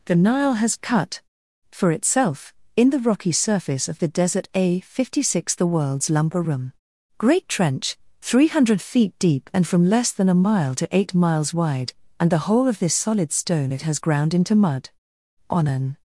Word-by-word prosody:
The 180 - 0
Nile 260 +10 +3
has 220 -2 0
cut 235 +2 -2 0.5
for 185 -4 +1
itself 165 - 0 0.2
in 235 +4 +6
the 295 +1 0
rocky 210 -7 -1
surface 160 - 0
of - - -9
the 175 - 0
desert 180 +4 -1
a 180 -1 +1
fifty 260 +7 -3
six 175 -3 +1
THE 180 - 0
WORLD'S 145 -4 -1
LUMBER 160 +3 0
ROOM. 135 -6 -5 0.5
great 300 +12 +2
trench, 150 -8 -1 0.2
three 260 +6 +4
hundred 250 - +2
feet 230 -8 0
deep 150 -9 0
and 185 -3 +1
from 175 0 +3
less 235 +4 +2
than 195 -2 +1
a 180 0 +4
mile 185 -9 +1
to 165 - -3
eight 190 +1 0
miles 165 -3 +1
wide, 145 -7 -2 0.3
and 170 0 +2
the 175 -2 +1
whole 235 +6 +2
of 235 -7 -1
this 170 -6 +1
solid 205 -9 0
stone 145 -7 -1
it 135 +1 -6
has 155 -3 -2
ground 155 +1 -1
into 180 +4 +2
mud. 180 -12 +1 0.6
On 170 -4 +1
an 135 0 -3
180 Hz, 185 wpm, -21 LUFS, 155-215 Hz, 0.6 s, in